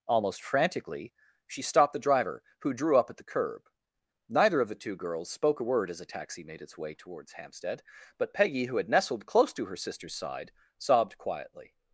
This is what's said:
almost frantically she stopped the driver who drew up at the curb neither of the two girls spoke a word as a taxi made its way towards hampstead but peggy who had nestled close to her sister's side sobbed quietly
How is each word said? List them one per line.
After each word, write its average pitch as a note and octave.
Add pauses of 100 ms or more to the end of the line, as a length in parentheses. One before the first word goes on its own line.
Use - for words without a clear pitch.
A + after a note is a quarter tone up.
almost G#2+
frantically G2+ (340)
she -
stopped C#3+
the C#3
driver A#2 (160)
who C#3
drew C#3
up A#2
at -
the -
curb - (680)
neither E3
of G#2+
the G#2+
two G2+
girls E2+
spoke D3+
a B2+
word A2+
as F2
a F2+
taxi E2+
made D#2
its -
way D#2
towards D#2+
hampstead F2+ (340)
but -
peggy C#3+
who B2
had F#2
nestled C3
close B3
to A#2
her F#2
sister's -
side C2 (260)
sobbed A2+
quietly - (200)